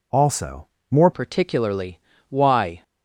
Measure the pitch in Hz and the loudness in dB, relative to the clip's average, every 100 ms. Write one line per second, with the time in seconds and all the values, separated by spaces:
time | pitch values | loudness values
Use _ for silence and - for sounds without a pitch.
0 | _ 127 143 - 71 69 - _ _ 139 | _ 0 0 0 -10 -12 -18 _ _ 4
1 | 175 - 127 - 180 139 110 98 92 87 | 4 2 -6 -4 -2 -2 -2 -4 -8 -14
2 | _ _ _ 135 139 123 92 85 _ _ | _ _ _ 0 2 2 -2 -8 _ _